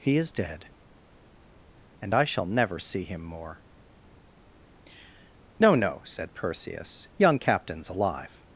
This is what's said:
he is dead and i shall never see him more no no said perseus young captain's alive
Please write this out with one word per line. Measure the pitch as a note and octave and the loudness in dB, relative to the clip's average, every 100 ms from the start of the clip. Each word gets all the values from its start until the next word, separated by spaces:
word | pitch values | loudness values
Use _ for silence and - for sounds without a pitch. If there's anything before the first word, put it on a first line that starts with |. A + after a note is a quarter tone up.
he | C#3 C#3+ | 2 2
is | E3 | 0
dead | - E2 D#2 - - - - - - - - - - - - - - | -4 -6 -8 -16 -20 -20 -20 -20 -20 -20 -20 -20 -20 -20 -20 -20 -14
and | G2+ | 0
i | A#2 | 2
shall | D3 - | 2 0
never | F2+ A#2 A2 D#2+ | 0 0 0 -2
see | - G2 | -4 -6
him | E2+ F2 | -6 -10
more | E2+ E2 E2 D#2+ - - - - - - - - - - - - - - - - - - - - | -10 -12 -12 -14 -20 -20 -20 -20 -20 -20 -20 -20 -20 -20 -20 -20 -20 -20 -20 -20 -20 -20 -20 4
no | G#3+ | 6
no | D3 G2 C#2 | 6 2 -2
said | - - E2 | -10 -8 -10
perseus | - F2+ D#2+ - - - - - - | -6 -6 -4 -8 -10 -10 -10 -12 4
young | F#3+ C#3 | 4 6
captain's | - G2+ - D#2+ D#2 | 2 0 -2 -12 -8
alive | F2 G2 C#2 - - - | -2 -2 -2 -12 -20 -20